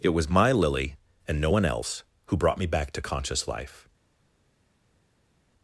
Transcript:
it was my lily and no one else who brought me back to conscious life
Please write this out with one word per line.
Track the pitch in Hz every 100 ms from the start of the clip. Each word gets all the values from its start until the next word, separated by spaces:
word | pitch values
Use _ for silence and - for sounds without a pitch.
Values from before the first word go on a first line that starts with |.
it | 98
was | 82 76
my | 92 117
lily | 127 78 67 67 - _ _ -
and | 76
no | 78
one | 107
else | 87 58 - - _ _ -
who |
brought | 90 82 -
me | 90
back | 80 76
to | -
conscious | - 69 65 65 -
life | 57 - - _ _ _ _ _ _ _ _ _ _ _ _ _ _ _ _ _ _